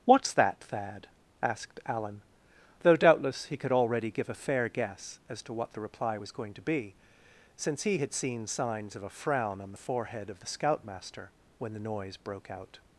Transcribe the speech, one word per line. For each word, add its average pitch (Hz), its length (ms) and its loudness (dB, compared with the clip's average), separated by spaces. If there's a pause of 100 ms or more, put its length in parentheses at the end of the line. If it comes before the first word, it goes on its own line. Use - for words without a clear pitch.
"What's 262 280 8
that, 104 300 4
Thad?" 101 440 -10 (340)
asked - 440 -4
Allan, 104 380 -6 (560)
though 170 160 8
doubtless 151 500 6
he 143 120 -6
could - 140 -2
already 117 400 2
give 120 180 -4
a 113 40 -6
fair 127 360 0
guess - 500 -6 (100)
as 113 140 -10
to 123 100 -10
what 117 200 -6
the 110 80 -8
reply 110 360 -4
was 104 160 -10
going 104 220 -10
to 107 80 -16
be, 120 340 -2 (600)
since - 280 -4
he 196 160 0
had 139 160 -2
seen 120 340 -4
signs 107 480 -4
of 101 80 -10
a 98 60 -8
frown 110 520 -2
on 98 120 -12
the 98 60 -14
forehead 113 540 -6
of 95 100 -14
the 110 60 -16
scoutmaster 104 840 -4 (280)
when 113 140 -6
the 107 80 -10
noise 104 360 -6
broke - 340 -10
out. 95 300 -12 (180)